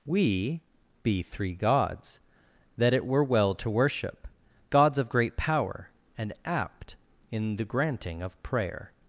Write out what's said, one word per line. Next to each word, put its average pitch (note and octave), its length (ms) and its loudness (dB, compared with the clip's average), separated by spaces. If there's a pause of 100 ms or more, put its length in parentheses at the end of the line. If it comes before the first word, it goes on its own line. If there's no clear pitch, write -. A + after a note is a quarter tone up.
We D3 560 0 (420)
be G2 180 2
three F#2 320 -6
gods G#2 640 0 (580)
that A#2+ 160 4
it B2+ 120 0
were C3+ 180 2
well G#2+ 320 4
to - 140 -6
worship, - 580 -2 (420)
gods C#3+ 280 6
of B2 120 -2
great A#2 280 2
power - 540 -2 (260)
and G#2+ 160 -6 (120)
apt - 520 -6 (340)
in A2 260 -2
the A2 80 -4
granting G#2 580 -4
of F#2 200 -10
prayer." - 500 -4 (160)